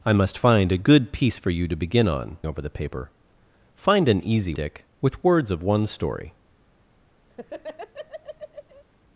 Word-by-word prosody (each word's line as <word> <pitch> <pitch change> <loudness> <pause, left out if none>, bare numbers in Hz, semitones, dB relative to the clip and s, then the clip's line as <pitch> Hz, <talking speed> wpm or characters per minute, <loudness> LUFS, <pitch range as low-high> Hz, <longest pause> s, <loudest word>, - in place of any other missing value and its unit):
"I 110 - +2
must 100 -2 +1
find 110 -7 +4
a 95 - +2
good 125 +4 +5
piece 125 -5 -1
for - - -4
you 85 0 -2
to 90 - -4
begin 90 +8 +1
on," 90 - -5
over 80 - -8
the - - -9
paper. 65 - -10 0.6
"Find 195 -3 +2
an 100 -6 +3
easy 105 -7 -1
Dick, 75 0 -9 0.2
"with 135 -1 -1
words 165 - +3
of 85 - -4
one 105 +3 +1
story." 105 0 -7
105 Hz, 150 wpm, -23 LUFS, 90-120 Hz, 0.6 s, good